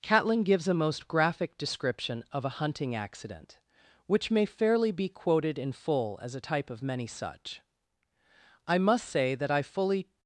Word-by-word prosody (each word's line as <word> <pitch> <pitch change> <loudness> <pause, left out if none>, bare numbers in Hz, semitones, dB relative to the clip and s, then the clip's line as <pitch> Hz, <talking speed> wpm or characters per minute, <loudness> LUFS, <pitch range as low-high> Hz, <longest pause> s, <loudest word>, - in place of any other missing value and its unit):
Catlin 220 +1 +4
gives 195 -3 +3
a 185 - +4
most 155 -3 0
graphic 165 +1 +1
description 125 -4 -3
of 140 -1 -4
a 135 -1 -4
hunting 150 -5 -3
accident, 105 -3 -10 0.5
which 210 +4 +2
may 215 -1 +5
fairly 225 +2 +3
be 195 -2 -2
quoted 160 -4 0
in 135 +1 -4
full 125 -8 -2
as 120 +1 -9
a 135 - -8
type 145 -2 -3
of 120 +1 -11
many 130 -3 -4
such. - - -9 1.1
I 175 +2 +4
must 215 +5 +3
say 130 0 +1
that 145 +1 -3
I 145 0 +3
fully 190 +3 -1
155 Hz, 170 wpm, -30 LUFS, 135-195 Hz, 1.1 s, may